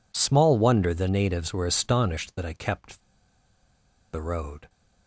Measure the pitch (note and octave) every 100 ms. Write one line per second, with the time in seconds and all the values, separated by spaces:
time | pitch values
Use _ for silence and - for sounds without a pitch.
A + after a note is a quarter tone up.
0 | _ - - C#3 D#3+ A#2+ A#2 A2+ F2 E2+
1 | F#2+ G2 G2+ F2 E2 G2 F2 - - A#2+
2 | G#2+ D#2+ - - E2+ D#2+ - G2 - -
3 | _ _ _ _ _ _ _ _ _ _
4 | _ D#2+ D#2+ E2+ D2 D2 - _ _ _